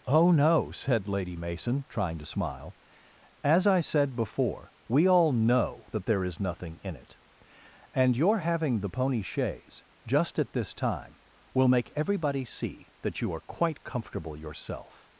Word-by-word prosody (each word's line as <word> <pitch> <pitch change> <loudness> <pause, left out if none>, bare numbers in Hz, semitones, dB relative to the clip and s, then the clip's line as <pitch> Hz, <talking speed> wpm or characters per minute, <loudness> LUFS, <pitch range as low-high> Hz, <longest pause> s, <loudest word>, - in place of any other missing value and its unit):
"Oh, 160 +6 +6
no," 160 0 +5
said 115 -7 -1
Lady 95 -3 -3
Mason, 90 +11 -3
trying 90 -7 -2
to 75 - -11
smile. - - -5 0.7
"As 170 +7 +5
I 190 -3 +5
said 145 -4 +1
before, 115 -4 -2 0.2
we 145 +10 +5
all 175 -4 +6
know 115 -2 +2
that 105 -4 -4
there 100 -4 +2
is 90 -2 -4
nothing 85 -3 -5
in 95 -4 -5
it; 65 - -20 0.8
and 130 -1 +4
your 195 - +4
having 160 - 0
the 100 - -3
pony 130 -1 0
chaise - - -5 0.2
just - - +1
at - - 0
this - - -3
time - - -4 0.3
will 130 -1 +5
make 125 -1 +2
everybody 150 -5 0
see 120 - -7
that - - -3
you - - -1
are - - -4
quite 165 -3 -2
comfortable 85 - -6
yourself." 75 0 -10
125 Hz, 160 wpm, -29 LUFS, 95-155 Hz, 0.8 s, Oh